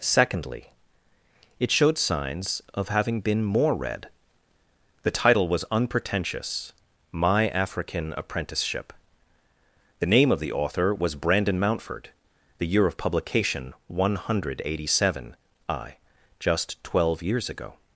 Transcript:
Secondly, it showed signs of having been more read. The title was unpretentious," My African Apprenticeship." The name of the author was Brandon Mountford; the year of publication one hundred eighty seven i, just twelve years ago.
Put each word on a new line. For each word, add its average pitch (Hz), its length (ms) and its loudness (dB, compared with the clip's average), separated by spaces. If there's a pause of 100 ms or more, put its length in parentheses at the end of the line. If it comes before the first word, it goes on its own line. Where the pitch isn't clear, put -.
Secondly, 71 680 0 (880)
it 123 100 0
showed 156 260 4
signs 73 680 -2 (100)
of 98 160 -2
having 107 320 2
been 107 240 2
more 117 300 2
read. 64 320 -6 (960)
The 107 80 2
title 110 360 4
was 82 220 2
unpretentious," - 1040 -2 (380)
My 98 380 2
African 87 680 -4
Apprenticeship." - 760 -6 (1040)
The 85 80 0
name 123 240 6
of 85 80 2
the 73 120 -4
author 76 400 0
was 85 220 -2
Brandon 92 460 2
Mountford; 101 500 -4 (480)
the 87 80 -2
year 95 220 4
of 80 100 -2
publication 80 760 -2 (100)
one 95 300 0
hundred 82 500 -4
eighty 78 380 -2
seven 69 320 -2 (340)
i, 62 280 -6 (420)
just - 440 -2
twelve 82 380 0
years 110 260 -2
ago. - 280 -10 (200)